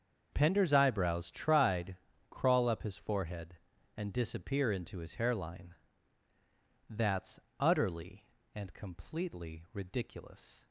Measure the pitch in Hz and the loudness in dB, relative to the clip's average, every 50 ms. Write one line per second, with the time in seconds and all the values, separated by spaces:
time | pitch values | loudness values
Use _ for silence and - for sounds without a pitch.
0 | _ _ _ _ _ _ _ - 143 165 190 208 190 151 143 139 139 135 110 101 | _ _ _ _ _ _ _ 2 4 4 6 4 4 6 6 6 6 6 4 4
1 | 90 87 85 87 85 - - - - - 156 151 131 107 92 90 87 90 92 - | 2 2 2 0 -2 -6 -10 -4 2 4 4 6 6 4 2 0 -2 -6 -10 -14
2 | _ _ _ _ _ _ - - - 131 127 127 123 120 113 - - 104 - - | _ _ _ _ _ _ -8 0 2 4 4 4 4 2 0 0 -2 -6 -6 -6
3 | - - 107 98 90 80 87 85 82 85 87 - _ _ _ _ _ _ _ - | -4 -2 0 0 0 -2 -4 -8 -8 -10 -14 -20 _ _ _ _ _ _ _ -6
4 | 104 104 95 123 120 - - 104 - - 135 143 139 117 101 92 82 - - 90 | -6 -2 0 -2 -2 -2 -2 -6 -4 -2 0 0 2 2 0 0 -2 -6 -6 -6
5 | 82 80 - - 113 123 120 101 85 82 87 - 90 87 87 _ _ _ _ _ | -6 -6 -4 -2 0 0 0 0 -2 -6 -6 -10 -14 -16 -18 _ _ _ _ _
6 | _ _ _ _ _ _ _ _ _ _ _ _ _ _ _ _ _ - 113 107 | _ _ _ _ _ _ _ _ _ _ _ _ _ _ _ _ _ -10 -2 0
7 | 113 104 98 95 - - - - _ _ _ _ 139 156 180 165 120 95 85 82 | 2 2 2 0 -4 -8 -14 -14 _ _ _ _ 2 2 4 4 2 0 -2 -4
8 | 80 87 - 104 _ _ _ _ _ _ _ 107 101 90 - - - 95 85 - | -8 -8 -12 -18 _ _ _ _ _ _ _ -8 -8 -8 -8 -8 -8 -8 -8 -10
9 | - - - 160 185 170 - 90 87 80 80 80 82 - - 101 95 90 - 120 | -12 -8 -4 -4 -4 -4 -4 -6 -6 -6 -8 -10 -14 -8 -6 -6 -6 -2 -4 -4
10 | 113 - - 85 82 - - - - - - - - _ | -4 -4 -10 -14 -12 -12 -16 -16 -16 -16 -16 -18 -20 _